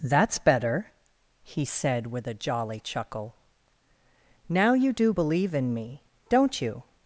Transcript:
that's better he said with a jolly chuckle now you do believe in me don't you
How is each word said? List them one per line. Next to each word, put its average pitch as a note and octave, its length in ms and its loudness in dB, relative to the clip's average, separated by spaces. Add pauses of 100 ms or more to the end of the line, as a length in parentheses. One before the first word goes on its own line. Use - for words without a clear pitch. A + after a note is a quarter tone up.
that's C#3+ 360 2
better B2+ 480 2 (560)
he - 220 -4
said B2 420 -2
with A#2 200 -8
a A#2 60 -6
jolly A2+ 460 -4
chuckle A2 560 -8 (1120)
now G3+ 260 4
you C4 200 2
do A3+ 180 2
believe F3 460 0
in B2+ 180 0
me A#2 300 -8 (260)
don't C4+ 320 2
you A#2 220 -6 (220)